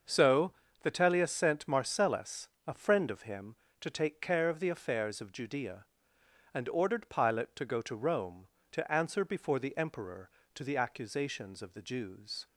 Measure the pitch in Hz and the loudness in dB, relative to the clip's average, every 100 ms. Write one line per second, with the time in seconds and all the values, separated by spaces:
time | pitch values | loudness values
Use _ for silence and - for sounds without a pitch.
0 | - - 139 135 185 _ _ _ 156 - | -2 6 8 8 2 _ _ _ -4 4
1 | 180 175 170 - 170 151 - 135 127 - | 4 4 0 2 2 2 2 0 0 2
2 | 196 110 - - - _ - - - 202 | 2 2 -4 -12 -14 _ -12 -4 4 4
3 | 147 101 113 98 101 - _ _ - - | 4 -4 -8 -8 -10 -16 _ _ -10 -2
4 | 156 - - 175 165 156 185 175 - 117 | -2 -2 0 2 2 0 -2 -2 -2 0
5 | 107 104 104 - 113 143 113 101 - _ | -2 -4 -10 -10 -6 -6 -6 -10 -18 _
6 | _ _ _ _ _ 135 120 165 190 233 | _ _ _ _ _ -6 -2 2 2 0
7 | - - 117 113 - - 123 120 - 110 | -2 2 4 4 -2 -6 -4 -2 -4 -4
8 | 147 156 92 90 92 _ _ - - 156 | -2 -2 -4 -10 -20 _ _ -8 0 0
9 | 165 208 190 190 - 135 131 - 160 - | 0 -2 -2 -4 0 0 0 -2 -4 -4
10 | 95 90 92 _ _ - 131 139 120 - | -10 -10 -16 _ _ -10 -4 0 0 -2
11 | 110 143 143 - 101 92 98 107 - 127 | -6 -4 -4 -6 -10 -10 -12 -12 -6 -6
12 | 101 92 107 - - | -6 -10 -12 -12 -12